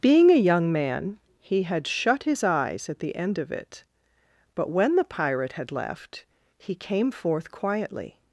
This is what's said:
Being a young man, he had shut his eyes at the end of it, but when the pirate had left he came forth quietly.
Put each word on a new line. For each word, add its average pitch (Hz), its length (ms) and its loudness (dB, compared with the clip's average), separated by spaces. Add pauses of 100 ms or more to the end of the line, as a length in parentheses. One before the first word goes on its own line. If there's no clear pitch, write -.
Being 330 300 8
a 349 40 8
young 175 360 4
man, 151 460 -2 (220)
he 190 240 -2
had 165 240 -4
shut - 360 -2
his 302 200 -2
eyes 143 460 -2
at 156 100 -10
the 151 160 -6
end 180 220 -4
of 156 140 -6
it, - 320 -12 (720)
but - 160 -4
when 202 260 2
the 359 80 4
pirate 135 500 -2
had 131 180 -8
left - 540 -8 (320)
he - 180 -8
came 202 360 -2
forth 160 400 -4
quietly. 202 680 -6 (140)